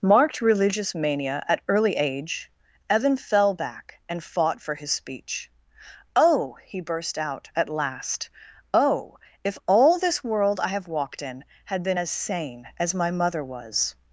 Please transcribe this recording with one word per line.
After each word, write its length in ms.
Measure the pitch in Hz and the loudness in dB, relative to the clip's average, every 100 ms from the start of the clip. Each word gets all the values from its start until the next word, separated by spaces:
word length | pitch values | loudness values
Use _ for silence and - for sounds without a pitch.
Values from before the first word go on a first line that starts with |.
Marked 380 | 190 220 302 - | 8 6 6 2
religious 540 | 226 208 196 202 202 | 2 4 2 0 -4
mania 480 | 165 151 143 135 143 - | -2 -2 0 -2 -4 -2
at 140 | 170 - | -2 2
early 280 | 202 214 | 2 2
age" 560 | 160 147 135 160 - - _ _ _ _ | 0 -2 -2 -8 -10 -12 _ _ _ _
Evan 280 | 220 269 269 | 2 2 0
fell 360 | - 208 202 | 2 4 4
back 460 | 185 139 110 - - - | 2 -6 -8 -20 -20 -8
and 140 | 170 | -8
fought 360 | - - 160 - | -4 0 0 0
for 140 | - | -6
his 180 | 147 147 | -8 -4
speech. 600 | - - 131 - - - _ _ _ - - _ | -6 -6 -14 -8 -10 -10 _ _ _ -20 -20 _
"Oh!" 420 | - 330 277 135 - | 4 4 4 0 -8
he 160 | _ 185 | _ -10
burst 380 | 165 165 165 156 | -4 -6 -4 -6
out 320 | 156 139 - | -6 -6 -4
at 140 | - - | -2 -2
last. 640 | 156 139 131 - - - - - - _ | -2 -4 -4 -8 -8 -10 -16 -20 -20 _
"Oh! 460 | 220 285 160 - - - _ | 2 4 0 -4 -20 -20 _
if 160 | 196 - - | -6 -4 2
all 320 | 202 277 339 | 6 6 6
this 240 | 359 330 | 0 -2
world 360 | 240 214 202 202 | -2 0 2 0
I 100 | 185 | -2
have 180 | 196 175 | -4 -4
walked 340 | 160 135 - | -4 -4 -6
in 220 | 139 127 - _ | -10 -10 -16 _
had 180 | - 190 | -6 -4
been 160 | 180 180 | -2 -2
as 140 | 175 | -2
sane 580 | - - 180 147 120 123 - | -6 -4 -4 -4 -10 -18 -4
as 160 | 170 | -4
my 160 | 185 175 | 0 -2
mother 320 | 175 175 165 | 0 0 -2
was." 540 | 131 123 117 - - - _ | -6 -10 -6 -4 -4 -6 _